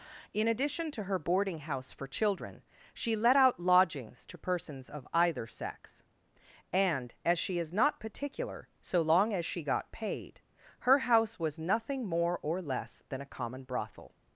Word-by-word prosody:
In 215 +1 +1
addition 290 +8 0
to 225 -7 -4
her 190 -1 -1
boarding 180 +1 0
house 135 -4 -2
for 135 - -8
children, 200 +7 -1 0.3
she 230 -2 0
let 235 +4 +5
out 260 -5 +6
lodgings 175 -10 +3
to - - -9
persons 155 -7 -3
of 145 -4 -9
either 170 -7 +3
sex; 115 - -6 0.7
and, 165 -11 +1
as 175 +1 +3
she 180 +1 +1
is 165 -2 -2
not 230 +11 +3
particular 285 - -5
so 175 - +2
long 175 +7 +4
as 175 -4 -1
she 170 - -2
got 145 - -1
paid, 220 - -6 0.4
her 265 +3 +6
house 230 -3 +3
was 160 -1 -1
nothing 225 - -1
more 170 -1 0
or 165 +5 -2
less 140 -7 0
than 135 0 -5
a - - -8
common 130 -1 -7
brothel. 130 -1 -6
180 Hz, 165 wpm, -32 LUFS, 150-220 Hz, 0.7 s, out